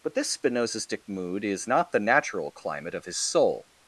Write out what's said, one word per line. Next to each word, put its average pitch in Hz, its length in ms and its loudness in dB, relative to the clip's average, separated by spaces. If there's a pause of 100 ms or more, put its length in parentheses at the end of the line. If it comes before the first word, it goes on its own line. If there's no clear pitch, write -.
But 156 120 -6
this 285 200 -2
Spinozistic 120 680 -2
mood 95 400 -4
is 98 240 -2
not 151 240 2
the 120 80 2
natural 104 520 2
climate 76 440 -8
of 85 100 -8
his 87 120 -8
soul. 98 520 2 (180)